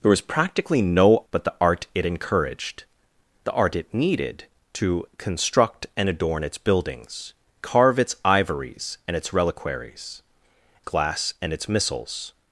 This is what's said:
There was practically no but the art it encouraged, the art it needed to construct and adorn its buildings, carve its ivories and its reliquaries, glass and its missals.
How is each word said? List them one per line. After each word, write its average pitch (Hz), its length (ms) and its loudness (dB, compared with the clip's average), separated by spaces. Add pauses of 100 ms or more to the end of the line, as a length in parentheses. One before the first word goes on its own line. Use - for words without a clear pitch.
There 107 80 4
was 98 120 6
practically 160 600 0
no 95 500 6
but 82 120 -2
the - 160 -2
art 87 340 2
it 90 120 -2
encouraged, 85 800 -4 (580)
the - 80 -4
art 95 240 2
it 85 180 -6
needed 123 520 -2 (280)
to 87 320 0 (120)
construct - 680 0 (100)
and 98 140 0
adorn 80 340 -2
its 73 140 -8
buildings, 69 760 -4 (280)
carve 123 380 4
its 120 240 -2
ivories 95 760 0 (100)
and 87 100 -4
its - 160 -6
reliquaries, 73 880 -4 (600)
glass - 600 -2
and 80 120 -4
its - 140 -8
missals. - 680 -4 (180)